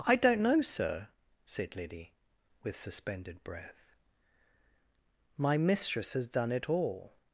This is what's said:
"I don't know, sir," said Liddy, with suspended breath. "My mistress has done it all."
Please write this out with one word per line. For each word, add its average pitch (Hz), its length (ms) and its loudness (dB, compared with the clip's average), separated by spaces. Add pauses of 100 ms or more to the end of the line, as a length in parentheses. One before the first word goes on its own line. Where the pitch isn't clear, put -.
"I 247 100 8
don't 240 280 4
know, 277 200 6
sir," 82 460 -2 (360)
said - 320 -6
Liddy, 82 380 -10 (480)
with 104 140 -6
suspended 92 680 -8
breath. 85 320 -12 (1600)
"My 143 220 2
mistress 165 560 0
has 127 140 -2
done 120 240 0
it 123 180 -2
all." 107 440 -2 (200)